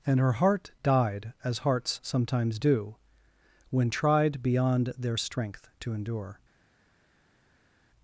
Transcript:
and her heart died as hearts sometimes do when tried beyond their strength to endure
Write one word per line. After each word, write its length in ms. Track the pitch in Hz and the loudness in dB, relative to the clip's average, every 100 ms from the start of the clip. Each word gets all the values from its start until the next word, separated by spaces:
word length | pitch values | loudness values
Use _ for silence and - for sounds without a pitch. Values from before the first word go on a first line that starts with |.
and 140 | - 131 | 2 2
her 140 | 131 | 2
heart 380 | 117 185 202 - _ | 4 2 2 -4 _
died 500 | 143 131 113 101 107 - | 2 2 2 -4 -10 -8
as 160 | 127 117 | -6 -2
hearts 420 | 147 123 - - | 0 -2 -2 -8
sometimes 560 | - 131 120 123 113 107 | -4 -2 0 0 -2 0
do 400 | 147 123 104 - _ _ _ _ _ _ _ | 2 2 0 -14 _ _ _ _ _ _ _
when 200 | 131 120 | 0 0
tried 520 | - 151 151 151 139 | 2 2 4 2 0
beyond 520 | 123 123 127 127 123 127 | 0 2 2 2 0 -2
their 200 | 123 113 | -4 -4
strength 520 | - - 107 95 - _ | -4 -6 -6 -8 -20 _
to 140 | 120 | -8
endure 460 | 107 104 113 95 101 _ _ _ _ _ _ _ _ _ _ _ _ _ _ _ _ | -6 -6 -6 -8 -16 _ _ _ _ _ _ _ _ _ _ _ _ _ _ _ _